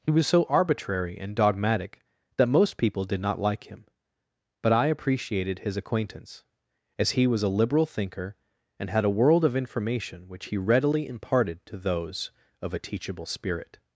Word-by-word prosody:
He 155 - 0
was 160 0 +4
so 175 +1 +5
arbitrary 95 - 0
and 100 +2 -8
dogmatic 105 -2 +1 0.4
that 130 - +6
most 160 +11 +4
people 105 -4 0
did 95 0 -3
not 100 +1 -2
like 105 +1 -1
him; - - -18 0.8
but 115 - +5
I 120 +6 +4
appreciated 120 -11 -1
his 100 -1 -5
acquaintance, 110 +2 -5 0.5
as - - +2
he 125 -1 +3
was 115 -4 +1
a 100 -1 +1
liberal 125 +9 +3
thinker 100 -7 -6 0.4
and - - -6
had 110 -1 +1
a 100 -1 +2
world 155 +9 +6
of 130 - +2
information 115 -7 -4
which 90 0 -12
he 105 - -3
readily 130 +10 +3
imparted 115 -8 -1
to 105 - -11
those 90 -3 -4 0.3
of - - -6
a - - -3
teachable - - -8
spirit. - - -6
110 Hz, 170 wpm, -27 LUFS, 95-130 Hz, 0.8 s, that